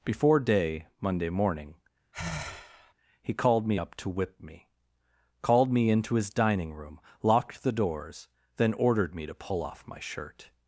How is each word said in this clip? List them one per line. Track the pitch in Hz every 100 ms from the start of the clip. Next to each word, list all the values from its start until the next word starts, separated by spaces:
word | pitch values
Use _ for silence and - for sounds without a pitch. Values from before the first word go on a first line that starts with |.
Before | - 101 147 151
day, | 120 101 82 80 - _
Monday | 98 90 82
morning, | 92 104 78 73 80 _ _ _ - 170 156 - - - - _ _ _ _
he | -
called | 113 131 113
me | 110 101
up | 80 -
to | 98
whip | 92 92 _
me; | 78 85 _ _ _ _ _ _ _ _
called | - 120 131
me | 123 113
into | 110 107
his | 117 98
dining | - 110 101 80
room, | 76 76 76 - -
locked | 110 113 - -
the | 135
doors, | 113 95 78 76 - - _ _ -
then | 113
ordered | - 123 110 87
me | 85 76
to |
pull | 80 - 92
off | 71 - -
my | -
shirt. | - - 73 - - _